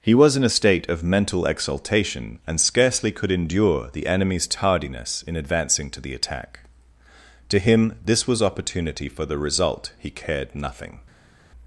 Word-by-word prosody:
He 110 - +5
was 145 +1 +8
in 135 - +1
a 120 - +4
state 100 -5 +3
of 85 -1 -3
mental 95 0 +1
exaltation - - -2
and 80 0 -1
scarcely 125 +6 +4
could 100 -1 -3
endure 90 +4 +1
the - - -7
enemy's 90 0 0
tardiness 80 -9 -2
in 80 - -7
advancing 75 -2 0
to - - -12
the 65 -1 -10
attack. - - -6 0.9
To 100 - +3
him 110 +2 +4
this 115 +1 +2
was 125 -3 +1
opportunity 85 -7 -3
for - - -7
the 75 - -5
result 75 0 -1
he - - -11
cared - - -7
nothing. 70 -1 -11
95 Hz, 160 wpm, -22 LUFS, 80-110 Hz, 0.9 s, was